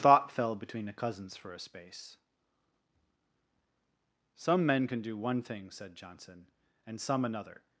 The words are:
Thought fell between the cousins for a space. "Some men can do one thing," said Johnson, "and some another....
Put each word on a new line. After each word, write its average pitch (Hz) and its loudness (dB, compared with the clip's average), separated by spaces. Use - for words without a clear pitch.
Thought 143 8
fell 113 0
between 107 -8
the 101 -8
cousins 101 -6
for 92 -14
a 87 -14
space. - -16
"Some 175 2
men 135 4
can 120 -4
do 110 -6
one 120 0
thing," 98 -10
said 95 -14
Johnson, 90 -18
"and 110 -8
some 131 2
another.... 107 -4